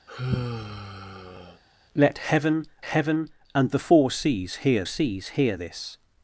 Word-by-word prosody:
Let 145 0 +4
Heaven 155 0 +1 0.2
Heaven 155 0 0 0.3
and 135 -3 +3
the 140 - +1
Four 140 -2 +6
Seas 95 - -2
hear 125 -8 +3
Seas 95 +3 -3
hear 130 -8 +2
this. 90 -2 -10
140 Hz, 105 wpm, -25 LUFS, 110-155 Hz, 0.3 s, Four